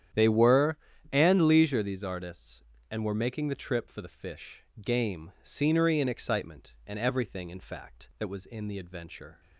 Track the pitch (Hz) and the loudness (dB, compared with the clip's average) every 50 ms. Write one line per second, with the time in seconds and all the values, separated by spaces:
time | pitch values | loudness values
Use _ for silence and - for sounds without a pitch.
0 | _ _ - 110 110 110 110 110 117 120 127 135 143 156 156 _ _ _ - - | _ _ 2 4 4 4 6 6 6 6 6 6 4 2 -2 _ _ _ -20 -20
1 | - - - 139 156 175 190 190 165 156 156 160 160 143 139 113 101 101 98 92 | -14 -2 2 4 4 6 6 6 6 6 6 6 6 4 2 -2 -2 -2 -4 -4
2 | 98 95 92 90 90 87 - - - - - - - - - - _ _ 107 110 | -4 -6 -4 -6 -6 -10 -12 -12 -16 -18 -18 -18 -20 -20 -20 -20 _ _ -6 -4
3 | 107 107 104 107 117 127 - - 147 147 139 - - - 127 120 - - - - | -2 0 0 0 0 -2 -2 -2 -4 -4 -4 -6 -4 -2 -2 -2 -2 -4 -12 -12
4 | 87 82 _ _ - 92 78 76 - - - - _ _ _ 113 101 - 120 123 | -12 -12 _ _ -10 -10 -10 -10 -14 -18 -18 -20 _ _ _ -8 -2 0 0 2
5 | 120 107 95 80 80 95 - _ _ - - - 143 151 160 165 165 165 160 151 | 2 0 -2 -4 -8 -14 -16 _ _ -14 -4 0 2 2 4 4 4 2 2 2
6 | 139 131 123 - - - 113 104 - 82 80 - - - - - - - 104 104 | 0 0 -2 -4 -4 -2 -2 -2 -2 -6 -14 -16 -18 -20 -20 -20 -12 -10 -6 -2
7 | 113 127 123 131 120 - - 92 90 85 90 95 - - 90 71 67 - - - | -2 0 0 0 -4 -4 -6 -8 -8 -8 -10 -12 -10 -10 -12 -12 -12 -16 -20 -20
8 | - - _ _ 110 92 98 95 - - 117 110 104 104 101 98 90 87 92 87 | -20 -20 _ _ -6 -6 -6 -8 -10 -10 -8 -8 -6 -6 -6 -6 -8 -10 -10 -12
9 | 85 - - - 76 76 - _ _ _ _ | -10 -12 -14 -14 -16 -16 -18 _ _ _ _